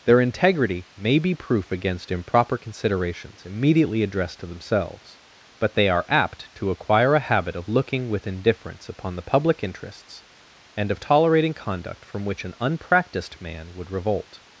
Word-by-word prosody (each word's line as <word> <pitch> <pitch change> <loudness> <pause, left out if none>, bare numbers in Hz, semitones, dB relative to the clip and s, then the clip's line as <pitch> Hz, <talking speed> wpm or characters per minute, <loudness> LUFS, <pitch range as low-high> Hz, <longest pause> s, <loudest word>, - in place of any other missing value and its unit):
Their 120 +1 +8
integrity 125 - +2
may 110 +9 +3
be 180 +2 0
proof 120 - -2
against 90 -1 -4
improper 120 +8 +1
considerations 100 -8 -5
immediately 125 - +3
addressed 95 -7 -3
to 95 - -12
themselves, 85 0 -5 0.4
but - - -1
they 100 -2 +5
are 90 -1 +1
apt - - +1
to 95 - -3
acquire 110 +8 +3
a 155 - +6
habit 105 - 0
of 85 0 -9
looking 125 +2 -1
with 105 -3 -4
indifference 100 +3 -2
upon 95 -1 -9
the 90 - -8
public 150 - +1
interests 95 -3 -11 0.5
and 105 -1 -2
of 100 - -2
tolerating 160 +1 +4
conduct 95 - -8
from 100 0 -9
which 100 -1 -5
an 90 -1 -11
unpracticed 165 +7 0
man 85 0 -13
would 90 +1 -12
revolt. 95 +1 -4
105 Hz, 160 wpm, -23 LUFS, 90-130 Hz, 0.5 s, Their